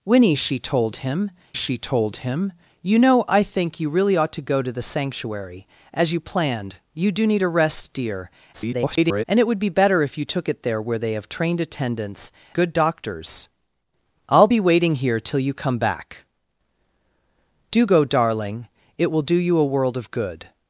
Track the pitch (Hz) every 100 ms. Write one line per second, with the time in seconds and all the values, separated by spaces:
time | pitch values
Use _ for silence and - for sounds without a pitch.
0 | - 254 226 139 - 127 - 131 113 -
1 | 131 151 202 - _ - - 123 - 127
2 | 107 - 127 139 196 - _ _ 175 220
3 | 262 254 - 202 202 196 170 - 156 165
4 | 202 180 156 - 135 139 127 120 - 151
5 | 139 - 117 104 95 92 - _ _ -
6 | 165 170 - 190 151 117 98 - _ 160
7 | 202 190 220 208 185 165 156 - - -
8 | 117 95 92 _ _ - 113 123 127 -
9 | 165 202 226 220 220 208 202 180 196 185
10 | 143 - 143 185 160 139 123 110 110 113
11 | 113 107 - - 165 170 165 - 127 113
12 | 104 98 - _ _ - 175 165 156 -
13 | 113 82 80 - - _ _ _ _ _
14 | _ _ - 143 202 233 180 170 170 143
15 | 127 113 - 143 131 135 139 120 107 80
16 | - - _ _ _ _ _ _ _ _
17 | _ _ _ _ _ _ _ 226 226 170
18 | 139 135 117 110 104 110 117 _ _ -
19 | 165 156 139 175 175 170 143 135 131 123
20 | 110 123 98 82 - _